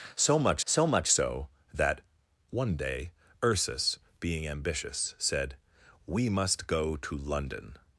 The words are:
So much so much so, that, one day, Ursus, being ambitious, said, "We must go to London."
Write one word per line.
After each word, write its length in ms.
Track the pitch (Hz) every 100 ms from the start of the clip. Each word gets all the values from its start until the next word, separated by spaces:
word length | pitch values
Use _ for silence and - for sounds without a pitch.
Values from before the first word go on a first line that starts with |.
| -
So 240 | - - 151
much 240 | 117 -
so 220 | - - 160
much 220 | 107 73
so, 380 | - 64 64 71 _ _
that, 280 | - 71 69 _ _ _ _ _
one 260 | 113 127 80
day, 340 | 67 65 80 _ _ _
Ursus, 560 | 120 101 - 62 - - _ _
being 260 | 87 82 78
ambitious, 680 | 73 76 76 71 - - -
said, 380 | - 71 69 - _ _ - - -
"We 220 | - 123
must 380 | 98 92 - -
go 300 | 82 80 76
to 200 | - 76
London." 600 | 69 73 69 52 53 - _